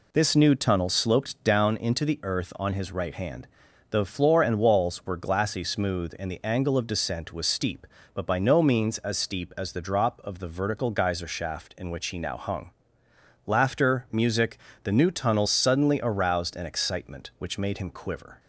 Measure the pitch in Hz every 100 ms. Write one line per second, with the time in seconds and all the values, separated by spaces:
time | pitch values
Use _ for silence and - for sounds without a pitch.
0 | _ - 156 151 151 139 - 98 92 -
1 | 113 120 - - - 104 107 110 117 120
2 | 151 - 98 92 87 - 98 98 90 90
3 | 87 73 87 62 - _ - _ _ 107
4 | 98 - 143 165 117 107 113 101 87 -
5 | - 85 92 95 107 95 82 - 101 92
6 | 85 - 95 90 107 120 139 135 113 107
7 | - 85 82 82 80 - 120 71 - -
8 | - - 92 92 104 160 156 117 110 -
9 | 101 101 - 95 87 - 95 90 87 98
10 | 117 - - 87 90 82 98 107 123 104
11 | 92 85 82 - 82 78 - - 90 82
12 | - 90 78 60 - 87 - _ _ _
13 | _ _ _ _ - 110 135 - 131 131
14 | - 110 117 113 113 - - - - 107
15 | 175 - 127 107 104 - 131 135 147 147
16 | 117 98 90 87 87 - 82 - - 92
17 | - 69 - _ 120 - 101 98 90 -
18 | - 78 - -